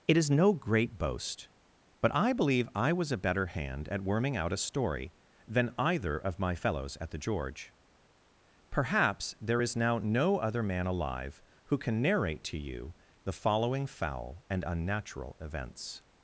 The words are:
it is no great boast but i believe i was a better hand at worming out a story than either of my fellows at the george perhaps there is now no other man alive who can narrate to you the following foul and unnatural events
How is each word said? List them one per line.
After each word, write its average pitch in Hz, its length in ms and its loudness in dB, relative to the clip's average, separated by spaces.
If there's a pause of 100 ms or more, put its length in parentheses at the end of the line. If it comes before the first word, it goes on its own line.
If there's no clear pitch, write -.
it 156 100 6
is 160 120 4
no 170 240 8
great 113 440 2
boast 71 520 -4 (520)
but 117 120 4
i 208 200 2
believe 139 420 4
i 117 160 2
was 175 200 0
a 120 60 0
better 92 300 2
hand 71 420 -4
at 98 140 -4
worming 113 320 0
out 85 160 0
a 92 60 0
story 80 560 -2 (340)
than 117 300 0
either 123 400 0
of 92 220 -4
my 90 160 0
fellows 71 460 -2
at 82 120 -6
the 80 60 -8
george 73 560 -4 (960)
perhaps 135 720 0
there 117 220 2
is 120 160 0
now 117 220 2
no 123 380 2
other 110 260 -2
man 92 240 0
alive 69 540 -4 (240)
who 143 120 0
can 113 240 -2
narrate 127 440 0
to - 120 -6
you 67 360 -8 (300)
the 95 100 -4
following 120 540 0
foul 69 640 -6
and 92 180 0
unnatural 85 760 -4
events 73 600 -10 (200)